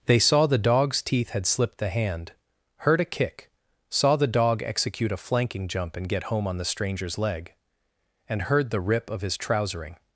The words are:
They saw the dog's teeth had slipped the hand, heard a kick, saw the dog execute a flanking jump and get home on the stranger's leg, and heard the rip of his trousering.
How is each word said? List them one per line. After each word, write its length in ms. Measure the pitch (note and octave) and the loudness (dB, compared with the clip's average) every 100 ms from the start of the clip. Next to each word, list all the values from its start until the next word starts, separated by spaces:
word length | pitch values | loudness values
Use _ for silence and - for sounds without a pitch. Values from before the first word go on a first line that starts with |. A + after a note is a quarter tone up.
They 120 | - A#2+ | 6 4
saw 300 | - D3+ D#3 | 6 4 4
the 100 | B2+ | 4
dog's 440 | A2 B2 C#3+ - | 4 4 2 -2
teeth 280 | - B2+ A#2 | -2 -2 0
had 160 | G#2 | -2
slipped 320 | F#2 - A#2+ - | -2 0 -2 -2
the 120 | G2+ | -4
hand, 420 | G#2+ G#2+ E2+ E2+ - _ _ _ _ | 0 -2 -4 -8 -16 _ _ _ _
heard 220 | - E3 | 2 2
a 60 | |
kick, 460 | E3+ - E3 - - _ _ _ _ | 0 -2 -2 -4 -20 _ _ _ _
saw 260 | - C#3 | 2 2
the 120 | D3 C#3 | 4 2
dog 360 | A#2 A#2 A2+ | 2 2 0
execute 480 | - G#2+ - - A2 | -2 -2 -4 -2 -2
a 60 | F#2+ | -2
flanking 500 | - B2 B2 G2 F#2 | -2 0 0 -4 -4
jump 280 | F#2+ F2 | -4 -4
and 140 | F2+ F#2 | -6 -2
get 140 | G2 | -2
home 240 | - A2 G2 | 0 -2 0
on 100 | F2+ | -2
the 80 | |
stranger's 540 | F2+ - G2 F#2+ F2+ G#2 | -4 -4 -4 -2 -4 -2
leg, 340 | G#2+ E2+ E2+ _ _ _ _ _ _ _ _ | -2 -4 -10 _ _ _ _ _ _ _ _
and 160 | G#2+ | -4
heard 280 | F#2+ C#3+ C3 | 0 0 0
the 100 | G#2+ | -2
rip 280 | F#2 A2+ - | 0 0 -2
of 120 | G#2 | -6
his 160 | G2 - | -4 -6
trousering. 600 | - G#2+ G#2 E2+ D#2 F2 _ | -2 0 0 -6 -10 -14 _